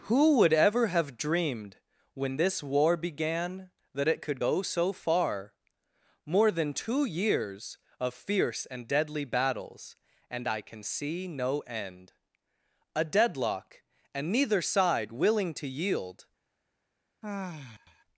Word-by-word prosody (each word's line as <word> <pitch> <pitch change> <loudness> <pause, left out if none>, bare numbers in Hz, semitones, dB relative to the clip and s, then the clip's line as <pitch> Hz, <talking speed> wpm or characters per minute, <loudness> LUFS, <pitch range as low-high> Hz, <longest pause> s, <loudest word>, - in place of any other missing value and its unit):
Who 290 +7 +6
would 170 -8 +7
ever 210 +9 +5
have 165 -8 0
dreamed 140 - -2 0.4
when 135 0 -3
this 180 +1 +1
war 145 +5 +3
began 170 +3 -3 0.2
that 140 +2 -1
it 160 - +2
could 145 -4 -4
go 125 +9 +1
so 180 0 0
far? 160 - -1 0.7
More 210 +7 +5
than 155 -5 -2
two 270 +5 0
years 155 - -2 0.2
of 125 -1 -2
fierce 195 +10 -1
and 125 -3 -10
deadly 150 +2 0
battles 130 0 -2 0.3
and 125 0 -6
I 110 -1 0
can 105 0 -15
see 160 - -3
no 140 -3 -2
end. 95 -6 -8 0.8
A 155 +1 +2
deadlock 150 - 0 0.3
and 145 +5 -3
neither 220 -5 +3
side 175 - +2
willing 190 - +2
to 145 - -6
yield! 130 - -3
155 Hz, 125 wpm, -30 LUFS, 125-185 Hz, 0.8 s, would